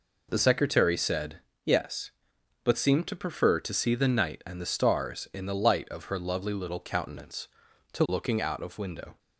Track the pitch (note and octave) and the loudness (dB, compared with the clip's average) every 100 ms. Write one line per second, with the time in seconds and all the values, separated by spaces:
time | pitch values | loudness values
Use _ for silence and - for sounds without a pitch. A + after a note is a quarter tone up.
0 | _ _ _ - - B2 C#3+ - F2 E2+ | _ _ _ 2 2 4 4 4 4 2
1 | - D#2+ D2+ - _ _ - A2 - - | 0 -2 -4 -12 _ _ 2 2 2 -12
2 | - _ _ _ _ _ - A#2+ C#3 C#3 | -12 _ _ _ _ _ 0 2 4 2
3 | E3 F3+ F3 - A2+ E2 - - A#2+ A#2+ | 0 -8 -8 2 4 4 0 -2 0 2
4 | C3 A#2+ E2 - - F2+ F2 - B2 D#2+ | 2 2 0 -4 -10 -8 -6 2 2 2
5 | C2+ - - F#2+ F#2+ G2 A2 F2+ - - | -2 -8 -10 -8 -4 2 4 2 -2 -10
6 | - F#2+ F2 F#2 G2+ G#2 F2 F2+ - F#2+ | -4 -4 -2 -2 -2 -4 -4 -6 -2 -4
7 | - - D#2 - - _ _ _ _ - | -4 -10 -10 -14 -14 _ _ _ _ -2
8 | D#3 F2+ - A2 D#2 D2+ F2+ - G2 E2 | 0 0 0 -2 -2 -4 -8 -6 -6 -6
9 | - - _ | -12 -18 _